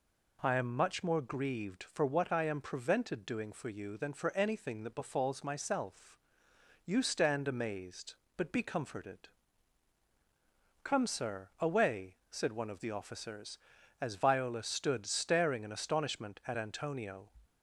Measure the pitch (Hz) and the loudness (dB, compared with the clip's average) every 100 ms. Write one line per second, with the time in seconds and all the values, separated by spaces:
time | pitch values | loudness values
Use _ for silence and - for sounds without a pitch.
0 | _ _ _ _ 139 127 123 120 185 - | _ _ _ _ 2 4 2 2 2 2
1 | 180 165 127 135 139 120 104 92 - - | 0 0 0 -2 0 -2 -4 -8 -12 0
2 | 143 156 175 165 156 143 - 143 120 214 | 2 2 2 2 2 -2 -4 -2 2 2
3 | 240 131 98 113 107 - 120 101 101 107 | 2 -6 -2 -4 -4 -6 -8 -4 -6 -4
4 | 147 143 165 190 208 220 - 110 113 - | -6 -2 0 2 0 0 -4 -4 -4 -6
5 | - 147 131 135 143 143 - 196 101 - | -4 0 0 0 -6 -6 -2 -2 -2 -8
6 | - - _ _ _ _ - - - 226 | -20 -20 _ _ _ _ -20 -16 0 2
7 | - - 160 143 139 123 113 98 92 - | 2 4 4 6 0 0 -2 -2 -8 -12
8 | - - _ - 175 247 - 180 131 - | -16 -16 _ -6 -2 -2 0 -4 -4 -8
9 | 95 92 - _ _ _ _ _ _ _ | -10 -14 -18 _ _ _ _ _ _ _
10 | _ _ _ _ _ _ _ _ - 277 | _ _ _ _ _ _ _ _ 2 2
11 | 233 - 117 95 95 _ 165 196 196 107 | 4 0 -2 -2 -10 _ 2 6 4 2
12 | 92 _ _ - 143 110 110 98 117 104 | -8 _ _ -2 -2 0 -4 -4 -4 -4
13 | - - - 104 104 - - - - _ | -6 -10 -8 -10 -12 -16 -18 -20 -20 _
14 | 127 98 135 135 127 117 - - 151 120 | -6 4 6 6 2 -2 -4 -2 0 0
15 | 98 - - 170 170 123 107 107 - 156 | 0 -2 4 4 4 2 -4 -6 0 0
16 | 143 - 107 98 - 117 107 - 147 135 | 0 -4 -8 -8 -4 -2 -4 -4 -4 -4
17 | 101 95 104 - - _ | -6 -8 -14 -20 -20 _